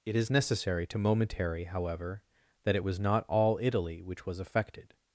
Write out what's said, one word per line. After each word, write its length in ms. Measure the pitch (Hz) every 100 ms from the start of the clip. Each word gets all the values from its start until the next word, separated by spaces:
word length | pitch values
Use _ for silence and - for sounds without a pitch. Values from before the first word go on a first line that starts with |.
It 120 | -
is 160 | 110 113
necessary 580 | 139 - 110 - 87 87
to 100 | 104
momentary, 680 | 104 110 113 - 87 82 87
however, 580 | 95 87 85 87 101 _ _ _ _
that 120 | -
it 100 | 101
was 160 | 95 90
not 240 | 101 107 -
all 300 | 107 110 110
Italy 400 | 127 120 85 82
which 240 | 90 90 -
was 140 | 87
affected. 560 | 92 113 107 - - _ _